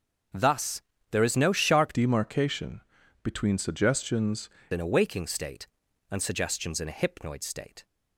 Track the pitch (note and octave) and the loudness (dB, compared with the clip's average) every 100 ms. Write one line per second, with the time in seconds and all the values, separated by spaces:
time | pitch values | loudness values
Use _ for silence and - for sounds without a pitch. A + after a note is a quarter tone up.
0 | _ _ _ F#2+ C3 C#3+ - - _ _ | _ _ _ 0 2 2 -4 -8 _ _
1 | _ G#2+ A#2 B2+ D#3 G3 - D3+ D#3 - | _ 2 4 4 2 2 4 4 4 2
2 | B2 A#2 G#2+ - C#3+ - C2 - _ _ | 2 2 0 0 -2 -2 -10 -12 _ _
3 | _ _ A2 - G#2 F#2+ - D#2+ G#2 C#3 | _ _ -6 0 2 2 0 2 2 2
4 | - A#2 G#2+ G#2+ - - _ F2 E2+ C3+ | 0 0 0 -2 -8 -20 _ -4 2 2
5 | G#3 - D#2+ - D2 C2+ - _ _ _ | 2 -2 -6 -6 -8 -10 -18 _ _ _
6 | _ G2 - F#2 F2 - E2+ D#2+ D#2 - | _ -4 -4 -2 -2 -4 -4 -4 -6 -4
7 | F3+ - E2 C#2+ - - - - _ _ | -4 -4 -10 -10 -10 -10 -12 -20 _ _
8 | _ | _